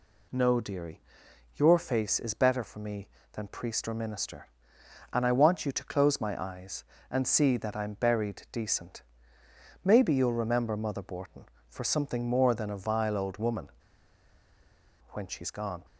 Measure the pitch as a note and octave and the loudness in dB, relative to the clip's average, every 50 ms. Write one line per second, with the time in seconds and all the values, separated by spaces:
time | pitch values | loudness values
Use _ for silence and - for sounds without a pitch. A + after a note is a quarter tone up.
0 | _ _ _ - - _ - B2+ B2+ B2 B2 A#2+ A2 - G2 F#2 E2+ E2 D#2+ - | _ _ _ -20 -16 _ -2 2 2 2 2 2 -2 -4 -6 -6 -6 -8 -10 -14
1 | _ _ - - - - - - - - _ - C#3+ D#3 F3 E3+ - - C3 A2+ | _ _ -20 -20 -20 -20 -20 -20 -20 -20 _ 4 6 6 6 6 4 0 0 0
2 | G#2+ G#2 - - - A2+ A2 _ C3 B2+ B2+ C3 A2 - - G#2+ G#2 G#2+ G#2 G2+ | 0 0 -2 -4 -4 -6 0 _ 4 4 4 2 -6 -6 -10 -8 -8 -6 -6 -8
3 | G2+ _ _ - _ _ - A2 G#2+ A2 - - - A#2 A2 - - A#2 A2+ A2+ | -10 _ _ -20 _ _ -10 -10 -10 -8 -8 -6 -6 -4 -4 -4 -6 -4 -4 -4
4 | A2+ A2 G#2+ - - - - D2+ - _ _ _ _ _ _ - - - - - | -4 -4 -4 -6 -8 -10 -10 -16 -16 _ _ _ _ _ _ -20 -20 -20 -20 -20
5 | - - - B2+ B2 B2 B2 B2+ C#3+ E3 F3+ - - C#3+ - - - - - D3 | -18 -4 -2 0 2 4 6 6 6 6 6 2 -4 -4 -4 -4 -8 -2 2 4
6 | C#3+ D3 C#3 - A#2 G#2 F#2 - F2+ F#2+ F#2 F#2 F#2 F#2+ - - - _ - - | 4 4 2 0 -2 -4 -2 -4 -6 -8 -8 -12 -12 -14 -14 -16 -16 _ -20 -20
7 | - _ - C3 C3 - - - D3+ C#3 B2+ A#2 - G#2+ G2+ G#2+ G#2 G#2 G#2 - | -14 _ -4 -2 -2 0 2 2 4 4 2 0 -2 -4 -4 -4 -4 -4 -4 0
8 | B2 A#2+ A#2+ A2+ G#2+ G#2 G2+ - - _ - A#2 A2+ G#2 - - F2 F2 - - | 2 2 2 2 0 -2 -4 -8 -14 _ -6 -6 -2 -2 -4 -4 -6 -12 -18 -20
9 | _ _ _ _ _ _ _ _ - - - - - - - - _ F3+ G#3 B3+ | _ _ _ _ _ _ _ _ -20 -20 -20 -20 -20 -20 -20 -4 _ 6 6 6
10 | B3 F#3 C#3+ C3 B2+ B2 A#2 A#2 A2+ A2+ A#2+ B2 A#2+ A2 G#2+ G#2 A2 G#2+ G2 G#2 | 6 6 4 4 4 2 2 0 0 2 2 0 0 0 -2 -2 -2 -2 -4 -4
11 | F#2+ - F#2 F2+ F#2+ - _ - - - _ _ _ _ - - B2 - - D#3 | -6 -6 -8 -8 -8 -10 _ -20 -20 -20 _ _ _ _ -10 -8 -6 -2 -2 -2
12 | D3 - - A#2+ A#2+ A#2+ A#2+ B2+ C3 B2+ A#2 A2 A2 G#2 G#2 G2+ F#2 A2 A2 A2+ | -2 -2 -4 -4 -2 0 2 4 4 4 2 0 -2 -6 -6 -4 -2 -2 0 0
13 | A2 G#2+ G#2 G2+ G2 G2 F#2 - A2 A#2+ A#2+ F#2+ D2 - - _ _ _ _ _ | 0 0 0 0 -2 -2 -2 -2 -2 -2 -2 -2 -8 -10 -18 _ _ _ _ _
14 | _ _ _ _ _ _ _ _ _ _ _ _ _ _ _ _ _ _ _ _ | _ _ _ _ _ _ _ _ _ _ _ _ _ _ _ _ _ _ _ _
15 | _ _ - A2 G2 - - - - - - G#2+ G#2+ G2+ F#2 F2 - _ _ | _ _ -12 -10 -10 -10 -10 -10 -10 -10 -8 -6 -6 -6 -6 -8 -10 _ _